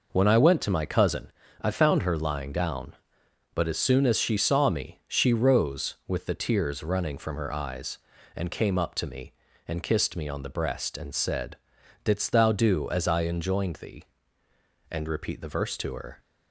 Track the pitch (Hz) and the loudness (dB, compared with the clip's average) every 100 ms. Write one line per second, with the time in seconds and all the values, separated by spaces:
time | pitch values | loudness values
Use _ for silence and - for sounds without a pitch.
0 | _ 92 101 113 151 175 - 87 78 - | _ 2 6 6 6 4 2 0 2 4
1 | 95 76 - _ - _ 107 - 151 143 | 4 2 -8 _ -20 _ -4 2 4 4
2 | 92 82 78 71 69 76 87 67 65 - | 2 0 0 -2 -4 -2 -2 -2 -8 -16
3 | _ _ _ _ _ - 82 - - 131 | _ _ _ _ _ -2 -2 0 2 2
4 | 139 110 - 107 - 143 139 78 65 - | 4 0 0 0 2 2 2 0 -6 -16
5 | _ - 127 117 127 127 76 67 - - | _ 0 2 4 4 4 2 -4 -8 -10
6 | - 90 - 85 - 110 76 71 82 92 | -4 -4 -2 -4 0 0 0 -4 -2 -2
7 | 82 69 - 73 71 76 69 65 - - | -2 -4 -6 -4 -4 -4 -4 -6 -10 -12
8 | _ - - - 87 - 107 90 85 - | _ -20 -16 -6 -6 0 0 2 0 -4
9 | 76 65 64 _ _ _ - 82 - 107 | -6 -8 -12 _ _ _ -6 -6 0 0
10 | - 85 73 71 69 85 80 62 - 71 | 0 -4 -4 -6 -6 -4 -4 -4 -8 -8
11 | 73 - - 69 60 - _ _ - _ | -8 -6 -4 -4 -6 -12 _ _ -20 _
12 | - 104 - 113 113 107 113 85 71 90 | -2 0 2 4 4 4 2 2 0 0
13 | 87 82 85 85 85 95 95 80 - 76 | 2 0 0 -2 0 0 -2 -6 -12 -14
14 | - _ _ _ _ _ _ _ _ 80 | -18 _ _ _ _ _ _ _ _ -6
15 | 78 78 - 82 78 85 85 - 73 64 | -4 -4 -4 -8 -6 -4 -4 -4 -6 -6
16 | 60 - _ _ _ | -10 -14 _ _ _